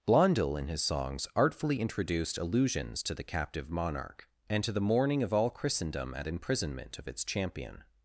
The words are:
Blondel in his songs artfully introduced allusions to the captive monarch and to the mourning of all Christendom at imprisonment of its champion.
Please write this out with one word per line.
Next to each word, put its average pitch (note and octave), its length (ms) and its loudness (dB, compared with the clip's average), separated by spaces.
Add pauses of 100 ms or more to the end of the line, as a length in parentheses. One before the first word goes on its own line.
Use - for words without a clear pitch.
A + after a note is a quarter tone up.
Blondel A2+ 500 6
in C#2+ 100 -4
his D#2 140 -2
songs C#2 540 -2
artfully D3 460 2
introduced F2+ 580 0
allusions E2+ 680 0
to - 100 -4
the D2 100 -6
captive D2+ 460 -4
monarch E2 600 -4 (200)
and G#2+ 140 0
to G#2+ 100 -2
the G2+ 80 0
mourning B2+ 420 4
of G2 100 0
all G#2+ 160 4
Christendom D2 680 -2
at C#2 120 -6
imprisonment D#2+ 720 -4
of - 100 -10
its - 160 -8
champion. B1+ 600 -6 (200)